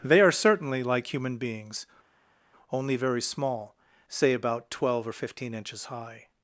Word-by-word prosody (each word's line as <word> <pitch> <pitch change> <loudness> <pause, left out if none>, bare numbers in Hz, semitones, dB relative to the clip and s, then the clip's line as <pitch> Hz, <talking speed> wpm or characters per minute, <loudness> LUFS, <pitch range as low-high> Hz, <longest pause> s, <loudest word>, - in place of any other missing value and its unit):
They 155 +7 +8
are 195 -3 +10
certainly 155 -12 +4
like 125 +1 -1
human 130 -3 -3
beings, 110 -3 -6 0.9
only 130 +1 -1
very 125 -1 0
small, 120 -7 -2 0.3
say - - +3
about 120 -1 -2
twelve 120 -2 0
or 115 - -6
fifteen 125 -3 -8
inches 110 -1 -8
high. 115 -2 -12
125 Hz, 150 wpm, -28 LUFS, 115-130 Hz, 0.9 s, are